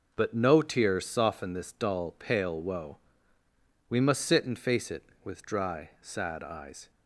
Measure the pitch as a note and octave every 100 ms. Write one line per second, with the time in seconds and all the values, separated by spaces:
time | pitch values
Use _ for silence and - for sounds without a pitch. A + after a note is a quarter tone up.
0 | _ - G#2+ A#2 B2 D#3 D#3 B2+ G#2+ F#2
1 | - - A2 - F#2+ F2+ - - A2 F#2
2 | E2+ - - A#2 F#2 D#2+ F2 F2+ D2+ -
3 | _ _ _ _ _ _ _ _ _ A#2+
4 | C#3 C3+ - E3 C3 A#2 - A#2+ - E2
5 | _ _ G2 F2+ - G#2+ F#2+ E2 D#2 _
6 | - - F2+ D#2+ D2 E2 C#2 - - _